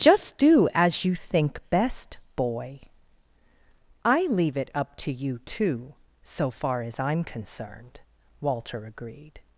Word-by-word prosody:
Just 335 +8 +7
do 300 +2 +8
as 175 +1 +4
you 185 - +3
think 165 -4 -1
best, 215 +9 0 0.2
boy." 125 +2 -4 1.2
"I 350 - +4
leave 175 - +1
it 135 - -3
up 145 0 -4
to 145 - -4
you, 135 -1 -5
too, 135 - -3 0.3
so 145 -5 -2
far 125 0 -3
as 115 +1 -9
I'm 150 +5 0
concerned," 115 - -11 0.4
Walter 120 -5 -4
agreed. 120 +7 -15
140 Hz, 130 wpm, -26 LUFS, 120-175 Hz, 1.2 s, do